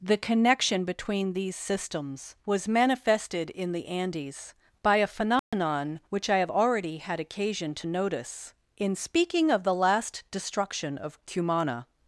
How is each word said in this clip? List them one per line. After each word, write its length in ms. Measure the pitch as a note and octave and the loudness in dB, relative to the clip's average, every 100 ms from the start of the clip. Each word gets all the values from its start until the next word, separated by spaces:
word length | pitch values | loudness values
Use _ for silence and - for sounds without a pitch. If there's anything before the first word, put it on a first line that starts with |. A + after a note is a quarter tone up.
The 140 | F#3 G#3 | 2 0
connection 640 | - A3+ A#3 B3+ - F#3+ | 2 4 4 4 2 0
between 500 | F3+ F3 - G3+ F#3+ | -2 -4 -4 -2 0
these 220 | F3+ F#3+ | -2 -4
systems 800 | F3+ - F#3+ - E3 C#3 C3+ - - | -6 -4 -4 -2 -6 -6 -10 -14 -12
was 240 | - G3+ G3+ | -2 0 2
manifested 840 | A3+ B3+ B3+ - G#3+ - F3+ D#3+ | 4 4 2 2 2 2 -4 -4
in 200 | - F3+ | -4 -4
the 140 | F3 | -4
Andes 680 | - F3+ F#3 E3 C#3 - - _ _ _ | -4 -4 -2 -4 -8 -10 -16 _ _ _
by 140 | G#3 | 2
a 100 | G#3 | 4
phenomenon 960 | G#3 - A3 B3 _ G3+ D#3+ D3 D3 D#3+ _ | 2 0 0 0 _ -2 0 0 -4 -8 _
which 180 | G3+ G#3 | -4 0
I 100 | F#3+ | 2
have 120 | F3 | 2
already 480 | F3+ A#3 A#3 E3+ D#3 | 2 2 2 -2 -8
had 220 | G3 E3 | -6 -6
occasion 560 | D#3 - G3+ G3+ D#3 | -6 -4 -4 -2 -6
to 120 | D3+ | -4
notice, 680 | E3 F3+ G3 D3 - - - _ _ _ | -4 -2 0 -2 -6 -14 -16 _ _ _
in 180 | G3 | -2
speaking 560 | F#3+ - E4 F4 F4 D#4+ | -2 0 2 2 4 4
of 140 | G#3+ | 4
the 100 | F#3+ | 2
last 480 | F3+ F#3 G#3 A#3 - - | 4 4 4 0 -12 -8
destruction 680 | F#3+ - - G3 - D3+ C#3 | -8 -4 -2 -2 -4 -4 -4
of 220 | D#3 - | -8 -10
Cumana. 600 | - F#3 E3+ E3 D#3 A#2+ - _ | -6 -2 2 2 2 -2 -10 _